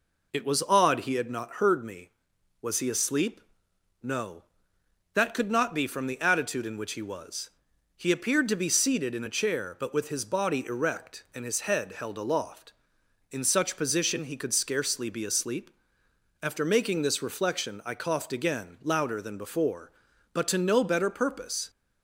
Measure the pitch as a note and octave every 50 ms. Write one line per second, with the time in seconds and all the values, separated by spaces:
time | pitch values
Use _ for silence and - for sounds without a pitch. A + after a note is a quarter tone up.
0 | _ _ _ _ _ _ - C#3+ A#2 C#3 C#3+ C#3+ D#3+ - G3 G3 F#3 D#3+ C3+ B2+
1 | C3 C#3 C3 B2 A#2+ A#2 B2 A#2 A#2 - - - G3+ G3+ F3+ C3+ A#2 A2+ G2 F2
2 | F2 _ _ _ _ _ _ _ _ _ _ _ - A#2 A2 - C3 B2+ A2+ -
3 | - - C#3 C#3+ F3+ A3+ - - _ _ _ _ _ _ _ _ _ _ _ _
4 | - B2 C3+ B2+ A2+ G2 E2+ E2+ - _ _ _ _ _ _ _ _ _ _ _
5 | _ _ _ G#3 A#3 - - - A3+ G3+ A3+ A3+ B3 A#3 E3+ D3+ C#3 C3 - C#3
6 | C3 C3 C3 - D#3+ F3+ F3+ E3 C#3 - - C3 A2+ A2 A2 G#2+ G#2+ - - A#2
7 | G#2+ G2 G2 F2+ D#2+ - - - - - _ _ _ _ _ _ _ _ _ _
8 | - F3 F3 E3+ - A#3 C4+ D4+ C4+ G#3 G#3+ E3+ F#3 D#3+ - - - C4+ C4+ G3+
9 | C#3 B2 A#2+ A#2 A#2 A2+ - - G#3+ G#3+ F3 B2+ G2 F2+ E2+ - C3+ B2 - D3+
10 | D3 - D#3 C3+ A2 G#2+ F3 F#3+ G3 F#3+ D3+ C3 A#2+ A#2 A#2+ A#2+ D3+ E3 A#2+ -
11 | - - - - - _ - C3 A#2+ A#2+ A2+ - - G3+ G3+ D3+ G#2+ F#2 F#2 -
12 | B2 A2+ G2+ G#2+ G#2+ A#2+ D#3+ D#3 - - - - - - _ _ _ _ _ _
13 | _ _ _ _ _ _ - C3+ B2+ - - G3 F3+ - - - D#3 C#3 - F3
14 | E3 - - E3+ D#3+ C3+ C#3+ C3 - B2+ - - - - C3 C#3 C#3+ - - -
15 | B2 A2+ G2+ A2+ G#2+ G2+ - - - A#2+ A#2 G2 - - _ _ _ _ _ _
16 | _ _ _ _ _ _ _ _ - D3+ - - D3+ D#3+ G3+ A#3 A3+ G#3+ F#3 E3
17 | D3 C#3+ - - C#3 A#2+ - - F#3+ F3+ E3+ - - A#2 G2+ G#2 - A#2+ A#2+ -
18 | - E3+ D#3+ C#3+ - - C3+ A#2+ C#3 E3+ D3 A#2 F#2+ F2 F2 - - D3+ D#3+ D#3
19 | D3 B2+ A2+ G#2+ G2+ A2 G#2 G2 G2+ - - E3 D#3+ C3 F#2 E2+ E2 - _ _
20 | _ _ _ _ _ _ _ E3+ E3 - F#3+ F#3 F3+ F#3 G#3 B3 B3+ F3 E3+ E3+
21 | F#3+ G3 - - B3 C#4 - - - - - - - - _ _ _ _ _ _